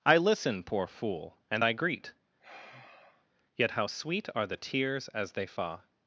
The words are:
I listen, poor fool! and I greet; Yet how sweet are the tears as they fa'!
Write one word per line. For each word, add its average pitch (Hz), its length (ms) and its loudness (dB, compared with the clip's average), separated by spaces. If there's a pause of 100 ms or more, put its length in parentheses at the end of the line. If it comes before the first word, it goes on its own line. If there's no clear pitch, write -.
I 156 140 8
listen, 170 460 2
poor 95 240 0
fool! 87 500 -6 (140)
and 110 120 2
I 113 120 4
greet; 135 400 -4 (1400)
Yet 117 140 2
how 107 160 0
sweet 170 500 -4
are 107 140 0
the 92 80 -4
tears 135 540 -4
as 104 240 -6
they 98 120 -2
fa'! 87 380 -6 (240)